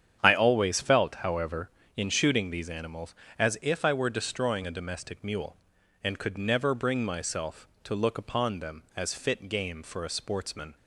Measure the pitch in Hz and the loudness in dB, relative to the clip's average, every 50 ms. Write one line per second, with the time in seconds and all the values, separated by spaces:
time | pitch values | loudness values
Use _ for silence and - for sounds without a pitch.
0 | _ _ _ _ - 98 101 90 110 120 127 110 101 92 87 - - - 135 123 | _ _ _ _ 6 6 8 8 6 6 6 6 4 2 2 -2 4 6 6 6
1 | 98 78 - - - 92 85 85 85 80 82 82 85 - _ _ _ _ _ - | 6 2 -2 -4 -2 -2 0 0 -2 -2 -4 -6 -6 -8 _ _ _ _ _ -4
2 | 104 98 - - - 147 131 117 98 90 85 85 82 85 82 80 80 82 82 80 | -2 0 2 4 4 4 4 4 0 0 -4 -4 -6 -6 -8 -8 -8 -8 -8 -10
3 | 85 - - - - - - - 113 113 110 - - 143 170 - - 156 143 131 | -10 -12 -14 -20 -20 -20 -2 2 2 2 2 0 -2 -2 0 2 2 2 2 2
4 | 127 123 110 113 - - - - 127 123 110 98 92 87 82 92 90 90 90 - | 0 0 0 -2 -4 -4 -2 0 0 0 0 0 -2 -6 -6 -6 -6 -6 -6 -8
5 | - - - _ - 101 104 98 76 - - _ _ _ _ _ _ _ _ _ | -8 -12 -12 _ -6 -4 -4 -4 -4 -6 -12 _ _ _ _ _ _ _ _ _
6 | - 98 98 - - 110 92 101 98 107 117 127 139 143 135 120 127 127 131 127 | -4 -4 -4 -2 -4 -4 -4 -2 0 2 2 2 2 0 0 0 0 0 0 0
7 | 117 101 87 85 80 - - 90 80 80 - - - _ _ _ _ - 107 101 | 0 -2 -2 -4 -4 -4 -4 -4 -4 -6 -8 -12 -20 _ _ _ _ -6 -2 0
8 | 107 117 - - 104 - - 120 120 117 101 87 80 80 80 78 - _ _ - | 0 0 0 -2 -10 -2 0 0 0 0 -2 -4 -8 -10 -10 -12 -18 _ _ -6
9 | 90 - - - - 135 127 - - 95 107 104 95 90 87 80 78 - - 95 | -4 -4 -6 -2 -2 -2 -2 -2 -4 -4 -4 -2 -2 -4 -6 -10 -12 -8 -6 -6
10 | 85 80 - - - - 104 95 - - - 80 76 78 73 _ _ | -6 -4 -6 -8 -4 -4 -4 -4 -4 -6 -10 -10 -12 -12 -14 _ _